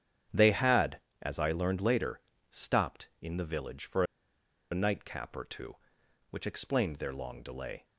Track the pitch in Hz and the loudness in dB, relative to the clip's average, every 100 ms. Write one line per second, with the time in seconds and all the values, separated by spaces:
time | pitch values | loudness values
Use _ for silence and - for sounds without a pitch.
0 | _ _ _ 95 107 98 127 120 76 - | _ _ _ 6 6 6 4 4 2 -4
1 | _ _ - 78 78 82 90 95 104 123 | _ _ -8 -2 0 2 0 2 2 2
2 | 67 - _ _ _ - - 117 78 - | 0 -6 _ _ _ -10 0 0 0 -6
3 | - _ 82 87 80 78 65 67 - 95 | -20 _ -6 -4 -2 -4 -6 -10 -2 0
4 | 90 _ _ _ _ _ _ 90 107 101 | 0 _ _ _ _ _ _ 0 0 0
5 | - - 58 67 - - 58 - _ _ | -6 -8 -8 -10 -10 -10 -12 -14 _ _
6 | _ _ _ - 107 - - 131 92 69 | _ _ _ -6 -4 -6 0 2 2 -2
7 | 71 67 64 62 60 64 64 52 _ | -6 -4 -8 -10 -12 -8 -8 -10 _